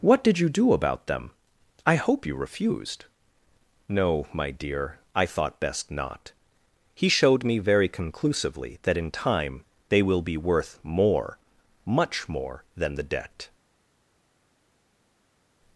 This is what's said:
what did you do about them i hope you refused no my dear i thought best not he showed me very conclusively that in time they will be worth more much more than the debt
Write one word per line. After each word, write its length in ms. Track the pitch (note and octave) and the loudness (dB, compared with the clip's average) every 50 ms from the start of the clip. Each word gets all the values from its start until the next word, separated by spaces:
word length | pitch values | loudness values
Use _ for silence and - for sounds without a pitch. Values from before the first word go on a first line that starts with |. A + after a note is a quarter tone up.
what 220 | - F#3+ B3+ C4 - | 6 6 4 6 6
did 160 | A3+ G3 E3+ | 2 4 4
you 100 | F3 E3 | 0 0
do 240 | C#3 F#3+ A#3+ B3+ G#2+ | 2 2 4 4 4
about 320 | D#2 - C#2 C2 - _ | 2 2 -2 -2 -4 _
them 240 | - C2+ B1+ A#1+ - _ _ _ _ _ _ _ _ _ _ _ | -4 -4 -4 -6 -12 _ _ _ _ _ _ _ _ _ _ _
i 80 | E3 E3 | 2 2
hope 320 | D#3 - - C#4+ C#4 - | 2 2 0 0 0 -2
you 100 | - - | -8 -6
refused 680 | - C2+ - - - F#3+ A3+ - G#1 G#1+ - - - - _ _ _ _ _ _ _ _ _ _ _ _ _ _ _ _ | -6 -8 -8 -6 -4 -2 -2 -2 -4 -6 -12 -12 -14 -14 _ _ _ _ _ _ _ _ _ _ _ _ _ _ _ _
no 380 | - G2+ G2+ F#2+ F2 E2 D2+ C#2+ - - | -2 0 2 2 2 2 0 -2 -6 -6
my 160 | D#2 C#2+ C#2+ | -4 -4 -4
dear 480 | C2+ - D2+ C#2+ C#2 C#2+ C#2+ C#2+ - - _ _ _ | -6 -8 -8 -6 -4 -4 -6 -6 -8 -16 _ _ _
i 140 | F#2+ F#2 | 0 0
thought 320 | F2 - - D2+ C#2 - _ | 0 0 -2 -4 -4 -2 _
best 320 | - C#2 C2+ - - _ | -4 -4 -4 -6 -10 _
not 420 | D2+ D2 C2+ C2 C2 - _ - _ _ _ _ _ _ _ _ _ _ _ _ _ | -6 -6 -6 -8 -10 -14 _ -20 _ _ _ _ _ _ _ _ _ _ _ _ _
he 120 | - F3+ | -2 0
showed 360 | F#3 - - - C3+ C3 B2+ A#2+ | 0 4 4 6 6 4 4 2
me 160 | A#2 A#2 A2 | 0 -2 0
very 280 | F#2 G#2 G2+ G2+ G2 | 2 4 4 4 4
conclusively 920 | F2+ - - F2 D#2+ - - - D3+ C#3+ - - D2 - C2+ B1+ A#1+ C2 - | 2 0 -6 -6 -6 -6 -2 -2 0 0 0 -4 -4 -6 -6 -10 -10 -12 -4
that 160 | - F#2 F2 | -2 0 0
in 140 | F2 E2 D#2+ | 0 -2 -4
time 520 | - - - C3+ A2 E2 D2+ C#2 C2 - - _ _ _ _ _ | -8 -4 -2 0 0 0 -2 -4 -8 -10 -16 _ _ _ _ _
they 120 | G#2 G2+ | 4 4
will 220 | G2 F#2+ F#2 F2+ E2+ | 4 4 2 0 0
be 140 | F2+ E2 | -2 -6
worth 400 | D#2 D#2 F2 F2 D#2+ D2+ - - - | -2 0 2 2 2 0 -2 -14 -14
more 560 | - D#2 E2 F2+ G2+ G#2+ F2+ C#2+ - - - _ _ _ _ _ _ _ _ _ _ | -10 -4 2 4 4 4 4 2 0 -4 -12 _ _ _ _ _ _ _ _ _ _
much 420 | F2+ A2+ D3+ F3 - - - - | 0 0 0 0 0 -4 -10 -8
more 360 | - D#2 C#2 C2 C2 B1+ - _ _ _ | -6 -6 -6 -6 -8 -10 -14 _ _ _
than 200 | - E2 D2 C#2+ | -4 -4 -4 -4
the 100 | C#2 C#2+ | -6 -6
debt 440 | - C#2 C2 - - _ - - - _ _ _ _ _ _ _ _ _ _ _ _ _ _ _ _ _ _ _ _ _ _ _ _ _ _ _ _ _ _ _ _ _ _ _ _ _ _ _ _ _ _ _ _ _ | -4 -6 -6 -6 -10 _ -18 -20 -20 _ _ _ _ _ _ _ _ _ _ _ _ _ _ _ _ _ _ _ _ _ _ _ _ _ _ _ _ _ _ _ _ _ _ _ _ _ _ _ _ _ _ _ _ _